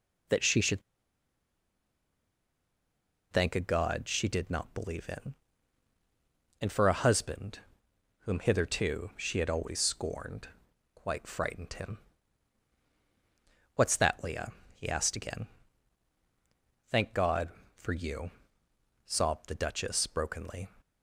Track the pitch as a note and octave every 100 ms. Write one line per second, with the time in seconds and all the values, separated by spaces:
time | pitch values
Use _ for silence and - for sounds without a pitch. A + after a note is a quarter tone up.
0 | _ _ _ G#2 - A2+ - F#2+ _ _
1 | _ _ _ _ _ _ _ _ _ _
2 | _ _ _ _ _ _ _ _ _ _
3 | _ _ _ - F2+ F#2+ F2+ E2+ E2 D#2+
4 | - - G2+ F#2 F2 E2 - - - D#2+
5 | - - C#3 C#3 _ _ _ _ _ _
6 | _ _ _ _ _ _ G#2 - G2 F#2+
7 | B2+ G#2+ - - G2+ - - _ _ _
8 | _ _ - F#2 - F#2+ E2 - F2+ D2+
9 | - - - - E2 E2 - F#2 - -
10 | - - - G#2+ - - _ _ _ -
11 | - D#2 - - - - - - - A2
12 | - _ _ _ _ _ _ _ _ _
13 | _ _ _ _ _ _ _ - A#2+ -
14 | F2+ - - D#2 - - - - - D#2+
15 | - A2 - - - - _ _ _ _
16 | _ _ _ _ _ _ _ _ _ A#2
17 | G#2 G2+ F2 E2+ F2 - - - - F2
18 | E2+ C#2+ F2 - - _ _ _ _ _
19 | - - D#2+ D#2 - D#2+ D#2 - - -
20 | - - D#2+ E2 E2 F2+ F#2+ - _ _